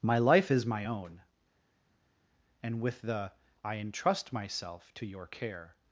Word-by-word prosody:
My 115 +1 +5
life 140 +11 +8
is 125 -3 +4
my 110 -3 -2
own, 95 -6 -7 1.4
and 115 0 -4
with 125 +1 -2
the 105 -4 -4 0.3
I 105 0 -4
entrust 110 - 0
myself 100 -6 -6
to - - -9
your 95 -4 -10
care. 85 -4 -9
110 Hz, 140 wpm, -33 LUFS, 95-120 Hz, 1.4 s, life